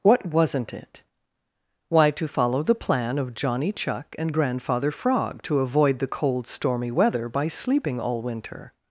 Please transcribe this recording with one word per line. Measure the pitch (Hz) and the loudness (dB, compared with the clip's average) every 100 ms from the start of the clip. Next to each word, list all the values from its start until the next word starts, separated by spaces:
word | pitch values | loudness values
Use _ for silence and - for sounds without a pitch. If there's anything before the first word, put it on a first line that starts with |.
What | 196 240 | 6 4
wasn't | 170 156 160 135 113 | 2 2 2 0 -4
it? | 92 - - _ _ _ _ _ _ _ _ _ | -10 -14 -20 _ _ _ _ _ _ _ _ _
Why, | 160 151 | 4 4
to | 147 156 | 2 -4
follow | - 123 127 | 0 2 2
the | 165 | 2
plan | 226 - 135 117 139 | 0 2 0 0 -2
of | 127 | -4
Johnny | 117 135 123 165 | -2 -2 0 -2
Chuck | 208 - 110 - - | -4 -4 -6 -8 -6
and | 165 | -2
Grandfather | 156 139 123 - 123 143 | 0 0 -2 -2 0 0
Frog | - 254 254 110 - | -2 0 0 -2 -6
to | - 147 | -2 0
avoid | 131 143 147 131 | 2 4 4 2
the | 131 | -4
cold, | - 143 127 117 | -2 0 -2 -4
stormy | - 135 123 120 | -4 -2 -2 -2
weather | 123 226 123 117 | 2 2 2 -2
by | 135 160 | -2 -2
sleeping | - - 277 156 123 | -2 0 0 0 -2
all | 120 117 | -2 -2
winter. | 120 113 - - 127 _ _ | -4 -6 -8 -14 -14 _ _